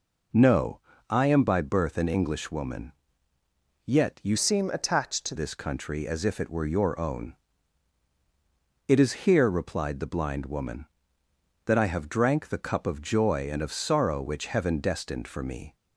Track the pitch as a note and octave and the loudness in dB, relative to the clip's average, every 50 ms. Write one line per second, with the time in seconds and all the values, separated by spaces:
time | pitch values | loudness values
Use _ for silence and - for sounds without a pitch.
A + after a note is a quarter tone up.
0 | _ _ _ _ _ _ - A2 B2+ C3 A2 D#2+ A#1+ A#1 - - _ _ - _ | _ _ _ _ _ _ 6 8 8 8 8 4 2 -2 -8 -12 _ _ -20 _
1 | _ _ A2 A#2+ C3+ C#3+ D3 C#3+ A#2+ G#2 F#2+ F2+ D#2 C#2 G2 F#2+ F2 D2+ - - | _ _ 0 2 4 4 4 4 4 4 2 2 0 2 0 0 0 0 0 -2
2 | E2+ E2+ E2+ G2 F2 D2 D2+ D2 - - D#2+ D2+ C#2 C2 A#1+ G#1+ A#1 B1+ _ _ | -2 0 2 0 0 0 -2 -4 -6 -6 -6 -6 -6 -6 -8 -8 -10 -12 _ _
3 | _ _ _ _ _ _ _ _ _ _ _ _ _ _ _ _ _ - A#2+ D3+ | _ _ _ _ _ _ _ _ _ _ _ _ _ _ _ _ _ 0 2 2
4 | C3+ - _ - - G2 G#2+ G#2+ - - G#3+ G3+ - F#3 - E3+ - - F3+ D3+ | 2 0 _ -6 -2 -2 0 0 2 0 0 0 0 -2 -4 -6 -4 0 0 -2
5 | B2+ - - - _ - C3+ - D2+ C#2+ - - - - C#2 C2 - - D2+ D2+ | -2 -2 -8 -8 _ -8 -6 -6 -6 -6 -6 -8 -6 -6 -6 -6 -6 -6 -6 -4
6 | D2 - E2 D#2+ F2 G#2+ F#2 - E2+ - D#2+ E2 D#2 D2+ D#2+ G2+ G#2 F2 - - | -4 -4 -4 0 -2 -2 -2 -2 -6 -4 -2 -4 -2 0 0 2 2 0 0 -2
7 | E2 D#2 C2 A#1+ A1+ - - _ _ _ _ _ _ _ _ _ _ _ _ _ | -4 -4 -4 -6 -8 -12 -14 _ _ _ _ _ _ _ _ _ _ _ _ _
8 | _ _ _ _ _ _ _ _ _ _ _ _ _ _ _ _ _ - C#3 C3 | _ _ _ _ _ _ _ _ _ _ _ _ _ _ _ _ _ 4 6 6
9 | C#3 A#2+ - - - G3+ F#3 D#3+ C3 A2 F2+ F2 D#2 - - F2+ D2+ D2 D2 C2+ | 6 4 2 -2 2 4 6 6 6 4 2 -2 -4 -4 -4 -4 -4 -4 -4 -6
10 | D2+ C2+ - E2+ D#2+ D2 C#2 C#2+ C2+ C2 C#2+ D2 C2+ A#1 A#1 C#2 D2+ _ _ _ | -6 -4 -2 -2 -2 -2 -4 -4 -6 -6 -6 -6 -6 -6 -8 -10 -14 _ _ _
11 | _ _ _ _ _ _ _ _ _ _ _ _ _ - A2+ A2+ A2 F#2 E2+ F2 | _ _ _ _ _ _ _ _ _ _ _ _ _ 2 2 4 4 2 0 -4
12 | D2 D2+ - A2 A#2 B2 C#3+ D3+ - - - - - - - F2 - F#2 D#2 C#2+ | -6 -2 0 2 2 2 2 0 -2 -4 -8 -8 -4 -4 -4 -2 -2 -4 -6 -6
13 | D2+ - A2+ A2 A2 G#2+ E2 C#2+ C#2 C#2+ D2+ D2+ D#2 D2 - - - - D#3 D3+ | -4 0 2 2 2 2 0 0 -2 -4 -4 -4 -4 -4 -6 -8 -2 0 0 2
14 | B2+ F2 D2+ C#2 C2+ C#2+ D2+ D2 - - - A#2 F2 F2 E2 D2 - F#2+ D#2+ - | 2 0 0 -2 -4 -4 -6 -6 -6 -2 -2 0 0 0 0 0 0 -2 -2 -2
15 | - - C#2 B1 A#1 - - D2 C2+ C2 B1+ B1+ C#2+ D#2 _ _ _ _ _ | -6 -8 -8 -8 -8 -8 -8 -8 -6 -6 -8 -10 -12 -16 _ _ _ _ _